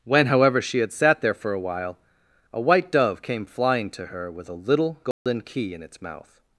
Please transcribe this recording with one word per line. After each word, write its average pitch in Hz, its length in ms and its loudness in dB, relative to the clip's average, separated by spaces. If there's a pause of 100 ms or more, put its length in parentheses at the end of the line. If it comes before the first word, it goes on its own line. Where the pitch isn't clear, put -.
When, 139 220 4
however, 127 380 4
she - 160 -2
had 113 120 -2
sat 156 300 2
there 110 140 0
for 104 180 -6
a 98 60 -4
while, 90 400 -6 (520)
a 110 80 -6
white 175 320 2
dove 120 300 2
came 110 240 -6
flying 120 460 -2
to 90 160 -12
her 87 240 -10
with 87 180 -14
a 87 140 -12
little 151 400 0
golden 120 360 -4
key 104 320 -6
in 82 120 -12
its - 180 -18
mouth. 78 380 -14 (180)